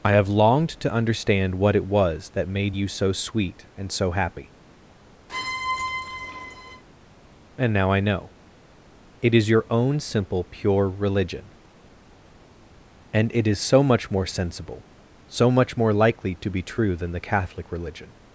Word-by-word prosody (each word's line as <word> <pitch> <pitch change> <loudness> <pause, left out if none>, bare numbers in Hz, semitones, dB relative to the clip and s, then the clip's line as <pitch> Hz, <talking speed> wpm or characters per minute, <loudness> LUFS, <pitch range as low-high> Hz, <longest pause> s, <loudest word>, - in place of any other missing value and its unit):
I 105 - +3
have 100 -1 +6
longed 110 +10 +4
to - - -2
understand 110 -4 +1
what 105 +2 +3
it 105 - +2
was 95 -5 0
that - - -3
made 100 +1 -3
you 100 0 -3
so 95 +1 -1
sweet 95 -1 -4
and 95 -2 -10
so 95 -2 +1
happy; 95 -1 -4 3.0
and 125 -4 +1
now 95 -2 +2
I 100 - +4
know; 100 -2 -2 0.9
it 120 -1 +3
is 110 -2 +5
your 110 0 +4
own 125 +6 +1
simple 95 -9 -2
pure 100 +1 0
religion; 100 -2 -3 1.6
and 110 +1 +2
it 115 -2 +1
is 105 -2 +1
so 135 +1 +6
much 120 -4 +2
more 95 -2 -1
sensible, 90 -4 -7 0.4
so 120 +1 +3
much 130 0 +3
more 110 -3 +2
likely 105 -3 +2
to 105 - -6
be 95 -1 -4
true 100 0 -2
than 85 0 -7
the 90 - -6
Catholic 90 -5 -4
religion. 85 -1 -11
100 Hz, 145 wpm, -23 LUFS, 95-115 Hz, 3.0 s, have